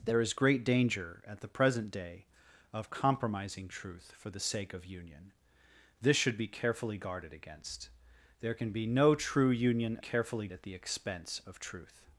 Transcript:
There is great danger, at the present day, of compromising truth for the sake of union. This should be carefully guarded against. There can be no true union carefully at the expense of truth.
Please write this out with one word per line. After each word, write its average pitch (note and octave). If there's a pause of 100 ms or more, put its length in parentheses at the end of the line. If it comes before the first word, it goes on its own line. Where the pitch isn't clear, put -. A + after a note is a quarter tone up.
There A#2
is A2
great C3
danger, G#2+
at G#2
the G#2
present A#2
day, F2 (480)
of A2
compromising G2+
truth -
for G#2+
the F#2+
sake G2+
of F2+
union. F2 (720)
This C#3+
should A2+
be A2
carefully A2+
guarded F2+
against. - (500)
There A2+
can A#2
be A2
no C#3+
true C3+
union A#2
carefully A2+
at F#2
the F#2+
expense -
of F#2
truth. - (160)